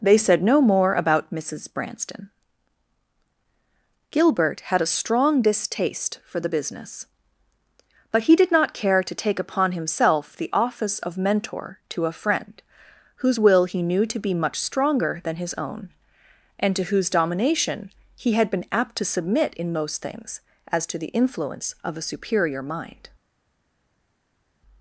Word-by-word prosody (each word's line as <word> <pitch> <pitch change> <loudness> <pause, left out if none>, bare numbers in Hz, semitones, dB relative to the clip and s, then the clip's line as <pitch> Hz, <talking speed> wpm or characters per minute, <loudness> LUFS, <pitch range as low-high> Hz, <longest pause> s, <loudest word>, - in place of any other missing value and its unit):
They 205 0 +7
said 185 -6 +4
no 255 +10 +5
more 195 -6 +5
about 155 -1 +2
Missus 155 -2 -7
Branston. 200 0 -8 1.8
Gilbert 295 - +3
had 185 -2 0
a 165 0 +2
strong 265 +4 +3
distaste 210 -2 -1
for 175 - -5
the 170 0 -3
business; 155 -4 -6 1.0
but 225 0 +2
he 325 +7 +8
did 370 -1 +4
not 320 -2 +4
care 190 -2 +2
to - - -8
take 205 -3 -2
upon 190 0 0
himself 160 -2 +1
the - - -6
office 230 -4 0
of 175 +1 -8
mentor 200 0 -3
to 170 - -3
a 165 - -2
friend 205 +5 -3 0.6
whose 255 -3 +1
will 195 -4 +7
he 180 0 -3
knew 180 +5 +1
to 230 +1 -5
be 200 -2 -2
much 160 -3 -2
stronger 265 - 0
than 160 -1 -5
his 175 0 -5
own, 210 -4 -8 0.7
and 195 -1 +1
to 190 - 0
whose 190 -1 +1
domination 190 - 0 0.3
he 240 - 0
had 220 -1 +2
been 185 -3 -3
apt 235 +2 -1
to 210 - -1
submit 195 - 0
in 170 0 -6
most 155 -2 -3
things, 225 0 -10 0.3
as 165 -1 -1
to 170 - -6
the 160 - -9
influence 255 - -2
of 165 - -5
a - - -9
superior 160 - -2
mind. 160 +4 -10
195 Hz, 150 wpm, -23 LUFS, 170-225 Hz, 1.8 s, he